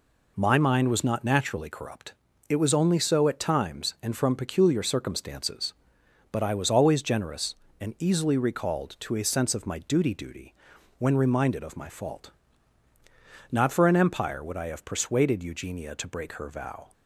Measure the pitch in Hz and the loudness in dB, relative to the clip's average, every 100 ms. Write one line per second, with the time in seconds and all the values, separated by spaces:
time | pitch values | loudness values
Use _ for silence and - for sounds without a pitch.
0 | _ _ _ - 101 131 147 127 127 113 | _ _ _ -2 4 4 4 4 2 2
1 | 131 117 113 139 - 85 76 - 73 - | 0 -2 2 0 0 -8 -10 -12 -14 -14
2 | - _ _ _ _ 147 151 151 165 175 | -20 _ _ _ _ 0 2 4 4 2
3 | - 156 147 - - 156 92 71 - - | 2 2 2 0 0 0 0 -6 -10 -6
4 | 117 120 131 127 127 - 190 117 - 131 | -8 0 0 0 -2 4 4 4 0 -2
5 | 113 85 - 69 - - - _ _ _ | -2 -6 -8 -8 -8 -6 -10 _ _ _
6 | _ _ _ 110 104 104 90 117 151 151 | _ _ _ -2 0 0 4 6 6 4
7 | - 113 87 73 - - _ _ 104 - | 0 -2 -2 -6 -8 -8 _ _ -10 -4
8 | 175 175 156 135 120 - 98 76 71 - | 0 2 2 2 0 -2 -4 -4 -6 -14
9 | - 107 104 135 123 107 95 82 - 151 | -6 -2 0 0 0 -2 -6 -8 0 0
10 | 156 98 64 67 - _ - - _ _ | 0 -4 -10 -14 -20 _ -20 -20 _ _
11 | 127 135 131 127 135 87 78 - 76 - | 2 4 4 4 2 0 -8 -12 -14 -10
12 | 92 - - _ _ _ _ _ _ _ | -10 -10 -18 _ _ _ _ _ _ _
13 | _ _ - - - 117 135 - 175 175 | _ _ -20 -20 -4 2 2 4 6 6
14 | 180 - 104 67 78 90 82 78 - - | 4 2 -4 -4 -8 -6 -6 -8 -8 -6
15 | - 120 143 107 87 80 92 90 76 - | -2 2 2 0 -4 -8 -8 -8 -10 -10
16 | 87 85 78 - 73 71 67 - - _ | -8 -8 -10 -10 -12 -10 -12 -12 -18 _